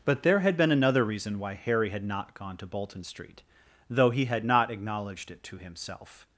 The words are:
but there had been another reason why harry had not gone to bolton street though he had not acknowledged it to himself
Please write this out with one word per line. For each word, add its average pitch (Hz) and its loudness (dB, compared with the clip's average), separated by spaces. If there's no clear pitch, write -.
but 139 0
there 190 4
had 185 2
been 160 4
another 131 4
reason 104 -4
why 98 -6
harry 110 0
had 101 -6
not 101 -6
gone 92 -12
to 101 -12
bolton 98 -8
street - -16
though 123 6
he 127 0
had 117 -2
not 120 4
acknowledged 104 -6
it 85 -16
to 98 -14
himself - -14